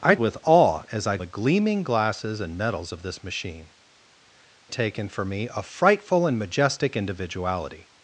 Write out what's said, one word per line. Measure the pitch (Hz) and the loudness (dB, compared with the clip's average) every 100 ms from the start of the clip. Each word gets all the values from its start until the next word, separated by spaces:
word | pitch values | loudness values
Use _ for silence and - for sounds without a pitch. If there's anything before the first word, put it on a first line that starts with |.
I | 156 196 | 6 4
with | 110 - | 2 0
awe | - 170 120 78 - | 4 6 6 2 -6
as | 110 | -4
I | 104 101 | -2 -4
the | |
gleaming | 87 101 117 190 214 202 | -6 -2 2 2 2 -2
glasses | 165 113 107 101 110 107 | 0 2 0 -2 -6 -6
and | 87 85 | -6 -2
metals | 113 87 85 | -2 -2 -6
of | 85 | -8
this | 92 - | -8 -10
machine. | 95 - 98 82 80 _ _ _ _ _ _ _ _ _ _ | -8 -8 -8 -12 -18 _ _ _ _ _ _ _ _ _ _
Taken | - 110 107 101 | -2 -2 -2 -6
for | - 95 | -4 -4
me | 98 117 - | -4 -4 -6
a | |
frightful | - - 180 208 - 180 170 | -8 4 4 4 2 2 2
and | 117 | 0
majestic | 101 143 143 - 139 113 | -2 2 2 2 -2 -2
individuality. | 101 92 90 95 90 92 71 - - _ | -4 -4 -6 -4 -2 -2 -4 -12 -20 _